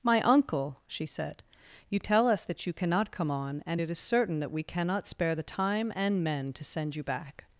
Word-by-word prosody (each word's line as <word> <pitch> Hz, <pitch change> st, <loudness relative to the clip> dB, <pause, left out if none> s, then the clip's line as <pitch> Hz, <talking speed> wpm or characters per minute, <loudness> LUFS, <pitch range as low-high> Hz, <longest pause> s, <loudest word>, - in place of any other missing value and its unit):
"My 230 Hz, -2 st, +5 dB
uncle," 155 Hz, -, +4 dB
she 155 Hz, -, -5 dB
said, 155 Hz, -, -6 dB, 0.5 s
"you 200 Hz, -, 0 dB
tell 215 Hz, +4 st, +4 dB
us 215 Hz, -7 st, +3 dB
that 175 Hz, -, -5 dB
you 175 Hz, -, -2 dB
cannot 180 Hz, +5 st, 0 dB
come 165 Hz, -6 st, -2 dB
on, 140 Hz, +1 st, -4 dB
and 170 Hz, +1 st, -1 dB
it 165 Hz, 0 st, -2 dB
is 170 Hz, -, -1 dB
certain 230 Hz, -10 st, +3 dB
that 145 Hz, -, -5 dB
we 155 Hz, 0 st, -2 dB
cannot 175 Hz, +4 st, -2 dB
spare 165 Hz, -2 st, +1 dB
the 160 Hz, -, -4 dB
time 205 Hz, +6 st, -1 dB
and 195 Hz, -1 st, +1 dB
men 145 Hz, -4 st, -2 dB
to 150 Hz, +4 st, -6 dB
send 150 Hz, -1 st, -1 dB
you 150 Hz, -, -4 dB
back. 150 Hz, -1 st, -6 dB
170 Hz, 220 wpm, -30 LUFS, 150-200 Hz, 0.5 s, My